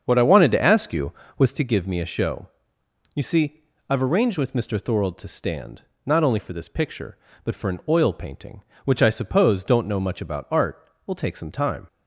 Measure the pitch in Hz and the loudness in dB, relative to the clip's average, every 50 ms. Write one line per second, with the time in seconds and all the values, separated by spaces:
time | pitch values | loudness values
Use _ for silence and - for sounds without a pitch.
0 | _ - 123 120 120 131 185 208 170 123 101 95 - 151 214 214 - - - 78 | _ 2 2 4 6 6 8 8 8 6 4 4 4 4 4 2 0 -4 -4 -4
1 | 69 69 - - - - _ - 139 123 - - 139 117 120 98 87 95 92 87 | -4 -4 -8 -14 -20 -20 _ 2 2 2 2 -4 -2 0 0 0 0 0 -2 -2
2 | 82 - - - 95 82 67 - - _ _ _ _ _ _ _ _ _ _ _ | -4 -4 -2 -2 -2 -2 -2 -6 -12 _ _ _ _ _ _ _ _ _ _ _
3 | _ _ _ 147 135 - 170 165 156 147 _ _ _ _ _ _ _ - 139 127 | _ _ _ -6 -4 0 0 0 0 0 _ _ _ _ _ _ _ -4 -2 0
4 | 131 127 151 202 247 247 190 156 135 - - 127 - - 113 101 _ - 113 104 | 0 0 2 0 0 0 0 -2 -4 -2 -2 -4 -4 -2 -4 -4 _ 0 0 0
5 | 101 92 87 - - 95 - - - - 82 71 58 57 57 - _ _ _ _ | 0 -2 -4 -8 -14 -14 -14 -6 -6 -6 -6 -6 -8 -12 -16 -18 _ _ _ _
6 | _ 135 147 165 160 135 113 104 - - 87 85 80 - _ - 160 - - - | _ 0 2 2 4 2 0 0 -4 -6 -10 -10 -10 -8 _ -4 -4 -4 -6 -12
7 | 69 55 - _ _ _ - _ _ - 107 - - 98 90 87 _ - 160 170 | -12 -14 -14 _ _ _ -20 _ _ -8 -8 -4 -4 -4 -4 -4 _ 0 2 2
8 | 156 104 85 - - 73 67 _ - - - - _ _ _ - _ - 127 - | 2 2 0 -2 -10 -12 -12 _ -16 -18 -18 -18 _ _ _ -8 _ -2 2 4
9 | 135 110 104 - 110 - - 190 190 123 101 92 - - 123 120 - 95 104 98 | 4 2 2 0 -6 0 2 4 4 4 2 0 0 2 0 2 2 -2 -4 -2
10 | 95 92 87 - 90 73 76 71 - _ 156 160 120 78 - _ _ _ _ _ | -2 -4 -4 -6 -8 -8 -8 -8 -6 _ -2 -2 -2 -2 -4 _ _ _ _ _
11 | _ - 185 - - 95 - - 85 78 - - 143 135 80 60 - _ _ _ | _ -10 -8 -6 -6 -6 -6 -8 -12 -10 -6 -4 -4 -4 -4 -8 -12 _ _ _
12 | _ | _